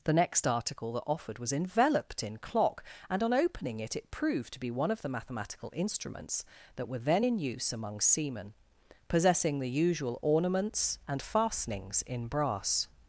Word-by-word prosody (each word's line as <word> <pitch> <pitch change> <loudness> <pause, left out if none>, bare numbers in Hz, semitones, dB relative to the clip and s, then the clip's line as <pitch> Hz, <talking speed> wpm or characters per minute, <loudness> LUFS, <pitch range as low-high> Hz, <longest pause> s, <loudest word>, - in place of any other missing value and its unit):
The 155 - +2
next 170 -2 +4
article 120 -1 -2
that 120 - -3
offered 150 -7 -4
was 120 -1 -1
enveloped 230 - +2
in 110 0 -7
clock, 210 - 0 0.3
and 185 +4 0
on 230 +2 +2
opening 255 - 0
it, 110 +2 -5
it - - -8
proved 310 0 -2
to - - -10
be 125 -2 -4
one 140 - 0
of 220 - -3
the 145 - -5
mathematical 120 -4 -7
instruments 185 +7 -3 0.3
that - - -6
were 130 +1 -5
then 165 - +3
in 245 -2 +3
use 130 - -2
among 105 -3 -8
seamen, 120 -10 +4 0.5
possessing 170 -3 +4
the 130 -2 -3
usual 150 -3 0
ornaments 180 +7 +2
and 140 -2 -3
fastenings 110 - 0
in 120 -2 -6
brass. 140 -6 +1
145 Hz, 170 wpm, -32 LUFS, 120-185 Hz, 0.5 s, next